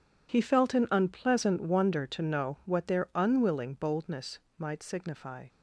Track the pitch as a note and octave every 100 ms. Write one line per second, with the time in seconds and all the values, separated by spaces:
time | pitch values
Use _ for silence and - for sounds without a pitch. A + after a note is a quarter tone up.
0 | _ _ _ A#3+ - C4 B3+ B3+ A#3+ G3
1 | F#3 - B3 B3 G#3 F#3 E3 F#3 G3 D#3+
2 | C3+ - D#3+ D3+ C3 C#3+ - F3 E3+ F3+
3 | - F3 G3 C4 A3 D3 B2 C3+ D#3 D#3
4 | E3 C#3 - - _ - D#3 D3+ - F#3
5 | F3 C#3+ C3+ B2+ C3 _